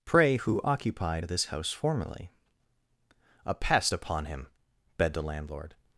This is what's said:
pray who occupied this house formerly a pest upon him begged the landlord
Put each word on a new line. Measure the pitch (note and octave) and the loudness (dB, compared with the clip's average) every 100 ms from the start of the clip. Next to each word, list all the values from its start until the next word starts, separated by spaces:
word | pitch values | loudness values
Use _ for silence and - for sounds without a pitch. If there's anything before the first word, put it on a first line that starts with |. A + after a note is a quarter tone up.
pray | - E3 D3+ | 6 6 6
who | B2+ - G#2+ | 4 2 2
occupied | - C#3 A2+ - E2+ E2 | 2 0 -2 -2 -2 -2
this | E2+ F2 - | -2 -4 -2
house | D2+ D#2 | -4 -6
formerly | - D3+ D3+ - - F2+ _ _ _ _ _ _ _ _ _ _ _ | -2 -2 -2 -4 -8 -14 _ _ _ _ _ _ _ _ _ _ _
a | - | -8
pest | - - D3 - | -2 2 2 2
upon | F2+ - D#2+ D2+ | -4 -2 -4 -4
him | C#2+ B1+ _ _ _ _ - | -8 -10 _ _ _ _ 0
begged | E2 | 2
the | D#2 | 2
landlord | D2+ D2+ D2+ D2 D#2 - _ | -4 -6 -8 -10 -12 -18 _